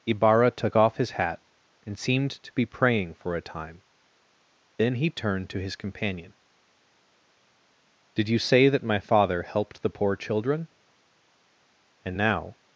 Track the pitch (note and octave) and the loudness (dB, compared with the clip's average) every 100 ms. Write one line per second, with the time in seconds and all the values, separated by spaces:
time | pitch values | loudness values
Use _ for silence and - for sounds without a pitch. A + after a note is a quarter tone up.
0 | - G#2+ A2 A2+ A#2+ - A2 A2+ A2 - | -4 2 4 6 4 2 0 4 4 2
1 | B2 - F2 E2+ _ _ _ _ - G2+ | -6 -2 -4 -4 _ _ _ _ -14 -8
2 | - C3 C#3 - - - A#2 - B2+ A2+ | -2 0 -2 -6 -8 -4 -4 0 2 2
3 | F2 E2 F2+ F2 - E2 E2+ E2+ _ _ | -2 -8 -6 -6 -8 -12 -12 -16 _ _
4 | _ _ _ _ _ _ _ - A#2 B2 | _ _ _ _ _ _ _ -2 0 0
5 | D#3+ - A2 F#2+ F#2 G2+ F#2+ - G#2 - | -4 -2 -4 -4 -4 -6 -8 -8 -10 -6
6 | G#2+ F#2 E2+ _ _ _ _ _ _ _ | -6 -6 -12 _ _ _ _ _ _ _
7 | _ _ _ _ _ _ _ _ _ _ | _ _ _ _ _ _ _ _ _ _
8 | _ - G#2 A2+ - B2+ C#3 C3+ A2+ G#2 | _ -4 0 -2 4 6 6 2 0 -2
9 | - A2 F#2+ F2 E2+ G#2+ G#2 - G#2 - | 2 2 4 0 -2 -4 -4 -6 -8 -2
10 | G2+ G2 - G#2+ A#2+ D#3 E3 _ _ _ | -2 -2 -4 -4 -2 -6 -6 _ _ _
11 | _ _ _ _ _ _ _ _ _ _ | _ _ _ _ _ _ _ _ _ _
12 | F#2+ F#2 G#2+ F#2 E2+ - _ | -8 -2 0 0 -4 -18 _